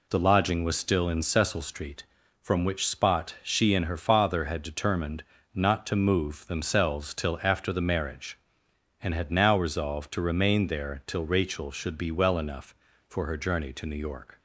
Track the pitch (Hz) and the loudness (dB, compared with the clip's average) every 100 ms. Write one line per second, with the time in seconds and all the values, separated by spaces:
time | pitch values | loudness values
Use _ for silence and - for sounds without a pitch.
0 | _ 95 90 98 87 85 82 80 - 95 | _ 2 6 6 4 0 0 -2 2 2
1 | 87 82 80 110 104 85 78 - 73 73 | 2 0 2 2 2 -2 -8 -10 -10 -10
2 | - _ _ _ - 92 90 98 - - | -20 _ _ _ 0 0 2 -2 -4 2
3 | 104 85 - - - - 110 98 82 87 | 2 2 -2 -14 -4 2 4 2 0 -2
4 | - 110 98 85 76 80 78 78 104 90 | 2 4 4 0 -2 -6 -6 -4 -2 0
5 | 76 78 - _ _ - 95 107 - 104 | -2 -8 -12 _ _ 0 2 2 0 2
6 | 98 92 76 78 - 85 76 107 85 73 | 4 2 0 -8 -6 -4 0 2 2 -2
7 | 76 - 90 85 95 95 - 90 87 87 | -8 -4 -4 0 0 0 -2 -2 0 0
8 | 71 65 - - _ _ _ _ _ _ | -2 -8 -16 -16 _ _ _ _ _ _
9 | 101 82 78 85 104 101 85 82 73 73 | -4 -4 0 4 6 4 2 -2 -4 -4
10 | 73 - 85 85 101 104 90 76 71 73 | -6 -4 0 2 2 2 0 -4 -6 -8
11 | - 90 80 92 92 - 73 - 90 78 | -6 -6 0 0 0 -4 -8 -6 -8 -6
12 | 82 80 92 87 76 69 - _ _ _ | -4 2 2 2 -4 -8 -14 _ _ _
13 | _ - 78 78 92 85 71 67 78 73 | _ -6 -4 -4 -2 -2 -4 -8 -8 -6
14 | 76 65 - - | -6 -8 -14 -20